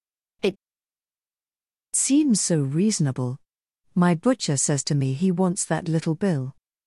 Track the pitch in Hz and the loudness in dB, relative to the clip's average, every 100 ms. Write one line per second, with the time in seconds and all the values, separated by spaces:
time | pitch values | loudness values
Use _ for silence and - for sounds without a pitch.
0 | _ _ _ _ 202 190 _ _ _ _ | _ _ _ _ -4 -4 _ _ _ _
1 | _ _ _ _ _ _ _ _ _ - | _ _ _ _ _ _ _ _ _ -4
2 | - 285 302 202 - 165 135 151 214 - | 2 2 4 2 2 0 0 0 0 0
3 | 147 127 123 131 _ _ _ _ _ - | -2 -2 -6 -6 _ _ _ _ _ 2
4 | 175 170 247 262 - 139 - 143 - 147 | 2 2 0 0 -2 -2 0 -2 0 -2
5 | 135 135 190 170 185 170 - 160 170 160 | 0 0 0 2 0 -2 -4 -4 -2 -2
6 | 165 156 202 147 131 - _ _ | -2 -2 -2 -2 -4 -12 _ _